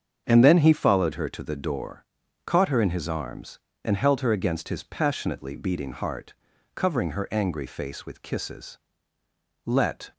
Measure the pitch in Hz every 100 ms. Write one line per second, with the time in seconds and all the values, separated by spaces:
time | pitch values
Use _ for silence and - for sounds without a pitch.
0 | _ _ - 120 131 175 156 151 123 98
1 | 85 - 76 - 73 71 76 69 55 -
2 | _ _ _ _ - 170 185 131 101 87
3 | 78 80 62 57 60 - _ _ - 101
4 | 139 139 123 104 92 82 - 85 - -
5 | 151 - 90 69 67 73 - 90 69 67
6 | 87 62 - _ _ _ _ - 185 143
7 | 85 82 98 107 98 76 67 - 69 67
8 | - 69 - 107 - - - - _ _
9 | _ _ _ _ _ _ - 127 95 -
10 | -